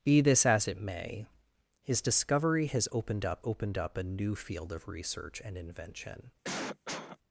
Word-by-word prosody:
Be 145 +1 +7
this 140 -3 +8
as 110 -2 +6
it 95 -1 -5
may, 105 +4 -8 0.6
his - - +1
discovery 160 +2 +3
has 125 -6 +1
opened 110 -4 -3
up 95 - -4
opened 110 -3 -4
up 90 - -5
a 95 - -4
new 100 +3 -4
field - - -9
of 80 - -11
research - - -7
and 105 -5 -11
invention. 85 -1 -13
105 Hz, 155 wpm, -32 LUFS, 95-125 Hz, 0.6 s, this